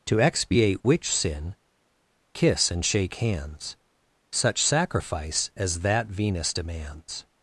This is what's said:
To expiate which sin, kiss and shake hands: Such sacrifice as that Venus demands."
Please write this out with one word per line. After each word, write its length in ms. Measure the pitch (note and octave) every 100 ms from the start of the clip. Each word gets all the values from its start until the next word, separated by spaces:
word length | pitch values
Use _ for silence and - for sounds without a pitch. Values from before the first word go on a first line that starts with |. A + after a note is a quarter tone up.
| -
To 120 | A2
expiate 640 | C#3+ - - A#2+ G#2+ F#2+
which 300 | A#2 E3 -
sin, 420 | - F#2 D2+ D#2+ - _ _ _ _ _ _ _
kiss 360 | - E3 F2+ -
and 140 | F2
shake 320 | - G#2+ F#2+ -
hands: 600 | A2+ F2+ C#2+ D2+ - - _ _ _ _ _
Such 300 | - A#2+ -
sacrifice 880 | - D3 F3+ - - D#2+ D2+ - - -
as 240 | F#2+ E2+
that 260 | G2 A2 G#2
Venus 480 | F#2+ G#2 F2+ D#2+
demands." 760 | F2+ E2 E2 D2+ D2 - - - _